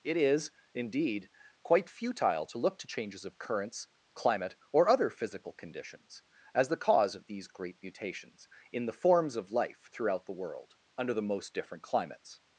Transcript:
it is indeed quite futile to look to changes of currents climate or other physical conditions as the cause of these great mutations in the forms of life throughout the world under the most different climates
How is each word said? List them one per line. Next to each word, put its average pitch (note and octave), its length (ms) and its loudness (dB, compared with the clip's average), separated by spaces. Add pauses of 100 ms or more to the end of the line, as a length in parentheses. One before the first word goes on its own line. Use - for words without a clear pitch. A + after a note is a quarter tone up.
it D#3+ 140 -2
is D3+ 340 4 (220)
indeed A#2+ 560 -4 (340)
quite F3+ 260 4
futile G2+ 580 0
to - 100 -10
look E3 220 0
to - 80 -14
changes G2+ 380 -8
of F#2 120 -10
currents G#2+ 500 -6 (280)
climate G2 400 0 (160)
or E3+ 160 6
other A3+ 220 4
physical - 440 -8
conditions - 680 -16 (300)
as C3 140 4
the B2+ 100 0
cause G#2 380 4
of F#2 100 -18
these G2 220 -10
great F#2 340 -10
mutations - 680 -10 (240)
in A#2+ 140 -4
the A2+ 60 -2
forms E3 440 2
of G2 160 -6
life - 400 -2
throughout G2+ 340 0
the G2 60 -10
world E2+ 440 -10 (220)
under B2 160 -2
the G#2+ 80 0
most G2+ 320 -4
different F2 300 -8
climates - 580 -6 (160)